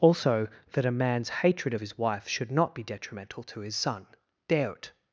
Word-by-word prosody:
Also 165 Hz, -10 st, +6 dB, 0.2 s
that 140 Hz, -, +1 dB
a 125 Hz, -, +3 dB
man's 120 Hz, -1 st, +1 dB
hatred 175 Hz, -8 st, +2 dB
of 110 Hz, -, -1 dB
his 105 Hz, -1 st, -9 dB
wife 110 Hz, -3 st, 0 dB
should 130 Hz, 0 st, -2 dB
not 165 Hz, +3 st, +4 dB
be 120 Hz, -, -9 dB
detrimental 105 Hz, +2 st, -10 dB
to 115 Hz, -, -12 dB
his 105 Hz, +1 st, -6 dB
son 105 Hz, -, -1 dB, 0.4 s
(Deut. -, -, 0 dB
120 Hz, 185 wpm, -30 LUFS, 105-135 Hz, 0.4 s, Also